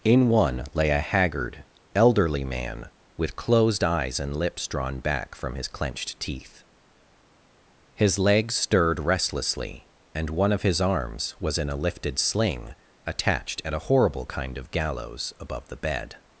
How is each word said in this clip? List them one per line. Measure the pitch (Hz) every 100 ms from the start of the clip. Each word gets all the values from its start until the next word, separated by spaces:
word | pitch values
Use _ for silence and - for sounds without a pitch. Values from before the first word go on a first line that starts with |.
In | 110 127 123
one | 110 80 62 64
lay | 78 78
a | 73
haggard | - 98 90 73 60 - - _ _
elderly | 98 120 104 82 73
man | 67 64 60 55 55 _ _ -
with | 78
closed | - - 117 113 104
eyes | 87 85 65 64
and | 69
lips | 73 87 - -
drawn | 71 65 67
back | 73 69 50
from | - 67
his | 64 64
clenched | - 69 60 - -
teeth. | - 65 - - _ _ _ _ _ _ _ _ _ _ _ _ _
His | - 104 92
legs | 98 104 113
stirred | - - 98 82 80
restlessly, | 76 92 - 71 - 65 55 - _ _ _
and | 78 78
one | 80 101
of | 101
his | 101 85
arms | 92 90 58 57 - -
was | 82 73
in | 73
a |
lifted | 69 82 - 76 67
sling | - 104 110 62 55 - _ _
attached | - - - 71 - -
at | 80
a | 76
horrible | - 135 101 65
kind | 65 - 65 64
of | 64
gallows | 85 78 62 57 58 - -
above | 67 62 -
the |
bed. | 67 78 64 53 - _ _